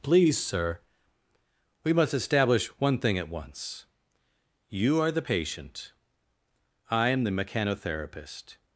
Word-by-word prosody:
"Please, 165 +1 +5
sir! 85 -3 -2 1.0
We 160 - +3
must 165 -3 +3
establish 130 - +3
one 140 -3 +2
thing 110 -6 +1
at 85 -3 -4
once. 75 -3 -10 0.8
You 125 +11 +2
are 160 +1 +2
the 165 0 -1
patient. 85 - -5 1.0
I 115 +1 +3
am 130 0 +1
the 105 - 0
mechanotherapist. 100 -5 -5
115 Hz, 115 wpm, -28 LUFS, 95-140 Hz, 1.0 s, Please